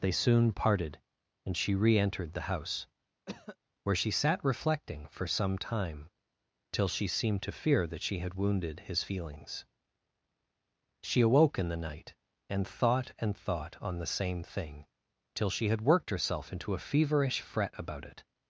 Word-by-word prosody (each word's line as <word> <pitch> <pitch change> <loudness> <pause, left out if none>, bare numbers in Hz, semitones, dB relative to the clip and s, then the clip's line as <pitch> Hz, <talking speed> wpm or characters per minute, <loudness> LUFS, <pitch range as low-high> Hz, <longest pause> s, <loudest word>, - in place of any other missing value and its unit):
They 95 - +2
soon 115 +4 +5
parted, 95 -8 +1 0.5
and 95 - -3
she 90 +3 +1
re 110 +3 +6
entered 100 -5 0
the 85 +2 -4
house, 85 -6 -3 1.0
where 100 - +2
she 100 +4 +1
sat 150 +9 +2
reflecting 135 - -1
for 85 +5 -6
some 95 +2 +1
time, 85 -7 -4 0.6
till - - +2
she - - -1
seemed 105 -4 0
to - - -4
fear 145 - +2
that 85 0 -9
she 100 - -1
had 90 +1 -5
wounded 95 -4 -1
his 95 -2 -1
feelings. 85 -7 -6 1.4
She 125 - +3
awoke 140 +7 +7
in 90 -2 0
the 85 - -3
night, 80 -2 -8 0.3
and 100 -1 -1
thought 125 +3 +1
and 105 -2 -1
thought - - -4
on 90 - -4
the 85 - -5
same 90 -2 -1
thing, 75 -5 -8 0.5
till 105 - 0
she 110 +3 0
had 110 0 +1
worked 160 +9 +5
herself 90 -7 -2
into - - -4
a - - -4
feverish 145 -3 +2
fret - - -2
about - - -8
it. - - -18
95 Hz, 165 wpm, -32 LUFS, 85-115 Hz, 1.4 s, awoke